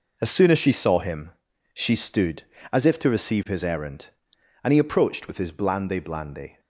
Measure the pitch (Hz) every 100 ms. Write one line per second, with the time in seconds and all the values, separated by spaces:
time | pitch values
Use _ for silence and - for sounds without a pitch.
0 | _ _ 113 - 180 160 143 123 110 87
1 | 90 78 82 _ _ _ _ - - 113
2 | - 107 87 78 _ - - 131 147 160
3 | 135 113 - 107 95 92 87 80 73 67
4 | - _ _ _ _ _ 123 147 151 196
5 | 135 - - - 87 - 98 95 95 92
6 | 82 78 76 73 67 _